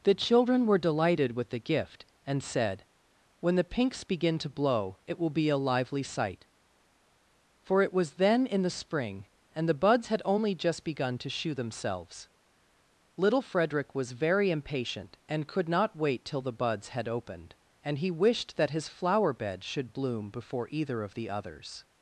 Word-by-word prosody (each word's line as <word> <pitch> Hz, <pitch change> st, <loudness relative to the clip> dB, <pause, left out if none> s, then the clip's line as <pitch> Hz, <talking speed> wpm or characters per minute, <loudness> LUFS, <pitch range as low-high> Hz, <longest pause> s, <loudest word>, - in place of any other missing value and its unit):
The 200 Hz, -, +6 dB
children 245 Hz, +4 st, +5 dB
were 205 Hz, -3 st, +6 dB
delighted 160 Hz, -5 st, +3 dB
with 120 Hz, 0 st, -4 dB
the 125 Hz, -, -4 dB
gift, 155 Hz, +6 st, -3 dB, 0.2 s
and 140 Hz, -1 st, -2 dB
said," 110 Hz, -8 st, -2 dB, 0.5 s
When 175 Hz, +1 st, +2 dB
the 180 Hz, 0 st, +4 dB
pinks 245 Hz, +9 st, -1 dB
begin 170 Hz, -3 st, 0 dB
to 155 Hz, 0 st, -5 dB
blow, 125 Hz, -10 st, 0 dB
it 170 Hz, -, -6 dB
will 165 Hz, -1 st, +1 dB
be 155 Hz, 0 st, +1 dB
a 145 Hz, -2 st, +4 dB
lively 130 Hz, 0 st, 0 dB
sight!" 130 Hz, -, -4 dB, 1.2 s
for 190 Hz, +1 st, +4 dB
it 190 Hz, -, -1 dB
was 180 Hz, -6 st, +1 dB
then 215 Hz, +8 st, +5 dB
in 200 Hz, -5 st, +1 dB
the 180 Hz, -, +1 dB
spring, 110 Hz, -13 st, -5 dB, 0.3 s
and 160 Hz, +1 st, -1 dB
the 160 Hz, -4 st, +2 dB
buds 230 Hz, -, +5 dB
had 220 Hz, 0 st, -1 dB
only 205 Hz, +1 st, +2 dB
just 165 Hz, 0 st, -1 dB
begun 135 Hz, -6 st, -3 dB
to 140 Hz, -, -7 dB
shew 155 Hz, +4 st, -2 dB
themselves. 110 Hz, -, -7 dB, 0.9 s
Little 210 Hz, +10 st, +4 dB
Frederick 160 Hz, -, 0 dB
was 130 Hz, -2 st, -4 dB
very 185 Hz, +10 st, +3 dB
impatient, 140 Hz, -6 st, -4 dB
and 155 Hz, -1 st, -3 dB
could 185 Hz, -4 st, -2 dB
not 185 Hz, +3 st, +2 dB
wait 150 Hz, -6 st, -1 dB
till 140 Hz, -3 st, -4 dB
the 130 Hz, -1 st, -5 dB
buds 110 Hz, -3 st, -2 dB
had 120 Hz, -1 st, -5 dB
opened; 105 Hz, -8 st, -7 dB, 0.3 s
and 145 Hz, 0 st, -2 dB
he 185 Hz, +6 st, -1 dB
wished 205 Hz, +7 st, +2 dB
that 155 Hz, -4 st, +3 dB
his 155 Hz, 0 st, -4 dB
flower 195 Hz, +3 st, +2 dB
bed 95 Hz, -4 st, -7 dB
should 130 Hz, -7 st, -5 dB
bloom 115 Hz, -5 st, -4 dB
before 120 Hz, +1 st, -7 dB
either 140 Hz, -8 st, -3 dB
of 105 Hz, +3 st, -11 dB
the 115 Hz, -2 st, -7 dB
others. 95 Hz, -7 st, -9 dB
150 Hz, 180 wpm, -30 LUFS, 120-180 Hz, 1.2 s, The